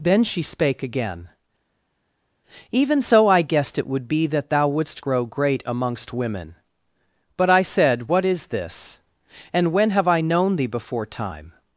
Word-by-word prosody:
Then 190 +8 +4
she 205 -6 -2
spake 150 -3 -2
again: 110 -10 -6 1.4
'Even 280 +3 +2
so 225 -3 +6
I 185 -3 +6
guessed 150 -3 -1
it - - -3
would 135 -2 -4
be 155 +3 0
that 150 -1 -3
thou 145 -1 +3
wouldst 150 +2 -4
grow 130 -3 -1
great 140 +3 -2
amongst 120 -1 -5
women.' 100 -9 -6 0.8
"But 185 0 +2
I 185 0 +7
said, 125 -7 +1
'What 185 +2 +2
is 185 -4 -1
this? - - -8 0.5
and 175 -1 +2
when 210 +4 +3
have 195 -2 +2
I 170 -2 +4
known 175 +4 +1
thee 135 - -1
before 115 -1 -6
time?' 90 -8 -10
145 Hz, 165 wpm, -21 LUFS, 120-180 Hz, 1.4 s, I